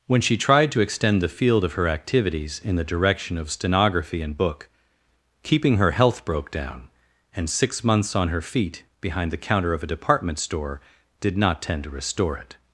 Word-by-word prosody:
When 125 -2 +4
she 115 0 +3
tried 145 +6 +6
to 115 - +3
extend 105 -1 +2
the 85 - 0
field 110 +3 +2
of 80 - -2
her 85 +1 0
activities 80 - -1
in 95 -5 -2
the 85 - -2
direction 90 0 0
of 80 -1 -7
stenography 90 -1 +1
and 75 -1 -7
book - - -3 0.8
keeping 150 -6 +4
her 100 - +4
health 125 0 +3
broke 75 -3 -4
down, 65 +1 -8 0.4
and 80 -2 -5
six - - 0
months 105 -2 +2
on 90 -3 +2
her 85 0 -3
feet 80 - -4 0.2
behind 85 -2 -4
the 85 - -4
counter 95 -6 0
of 80 - -3
a - - -7
department 80 -4 0
store 75 -3 -5 0.4
did 100 -2 -1
not 95 -6 +2
tend 80 -5 -4
to 75 - -11
restore 70 -1 -2
it. - - -17
90 Hz, 195 wpm, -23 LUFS, 80-105 Hz, 0.8 s, tried